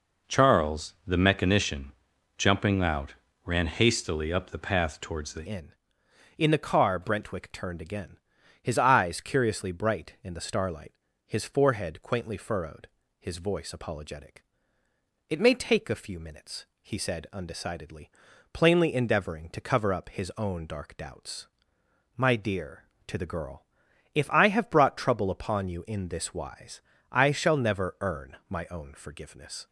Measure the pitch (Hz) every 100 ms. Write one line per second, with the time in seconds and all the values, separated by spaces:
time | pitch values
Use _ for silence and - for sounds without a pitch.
0 | _ _ _ - 135 101 76 78 - _
1 | - 87 95 95 90 101 - 73 69 _
2 | _ _ _ - 101 98 104 95 87 73
3 | 71 - _ _ - 87 82 - 117 117
4 | - 78 78 90 - 80 - 95 80 -
5 | - 80 76 - 80 101 73 _ _ _
6 | _ _ _ - 156 151 - 170 113 90
7 | 90 104 98 92 - - 95 85 82 104
8 | 85 90 _ _ _ _ - 123 127 127
9 | 90 - - 139 117 98 95 87 107 101
10 | - _ 95 85 - 104 95 76 - _
11 | _ _ _ 107 - - 139 104 87 80
12 | - 120 113 101 - 104 78 - - _
13 | _ _ - 85 95 90 - 85 - 76
14 | 76 73 - - _ _ _ _ _ _
15 | _ _ _ 156 226 254 - 226 - 107
16 | - 87 80 76 - - - _ - 107
17 | - 85 80 101 87 87 92 85 78 78
18 | - _ _ - _ - 165 175 160 127
19 | 117 107 95 80 82 - - 127 104 90
20 | - - 90 - 104 87 80 76 - -
21 | 80 - - - - _ _ _ _ _
22 | _ - 127 117 104 95 71 82 _ _
23 | - - 87 85 67 69 _ _ _ _
24 | _ 151 143 156 208 208 - 156 135 -
25 | - 113 98 90 - 104 95 87 98 104
26 | 90 85 - 87 67 - - - _ _
27 | _ 123 139 143 175 151 113 98 90 -
28 | 98 73 65 - _ 87 85 87 69 -
29 | 76 73 76 60 80 - -